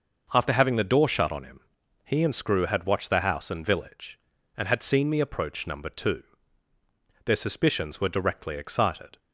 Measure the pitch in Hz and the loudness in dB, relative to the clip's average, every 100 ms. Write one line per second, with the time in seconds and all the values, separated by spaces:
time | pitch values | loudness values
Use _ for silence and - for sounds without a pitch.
0 | _ _ _ 123 127 120 131 113 98 131 | _ _ _ 2 2 4 4 4 2 4
1 | 151 - 85 76 65 - _ _ _ _ | 4 2 -2 -2 -10 -20 _ _ _ _
2 | _ 147 165 - - 95 85 101 95 101 | _ 0 0 -2 0 0 2 -2 0 -2
3 | - 92 95 78 - 85 80 90 - - | 0 0 0 -2 -4 -6 0 0 -2 -18
4 | - - _ _ _ - 98 123 - 139 | -20 -20 _ _ _ -8 -2 0 2 2
5 | 147 151 143 - 78 - - 73 78 - | 2 0 -2 -2 -4 -6 -8 -8 -8 -2
6 | 110 85 - _ _ _ _ _ _ _ | -2 -2 -8 _ _ _ _ _ _ _
7 | _ _ - 107 107 - 160 - 80 - | _ _ -2 0 0 2 2 2 -6 -2
8 | 95 98 90 - - 73 - - 101 76 | -2 0 0 -2 -8 -8 -6 0 0 0
9 | - - _ | -16 -20 _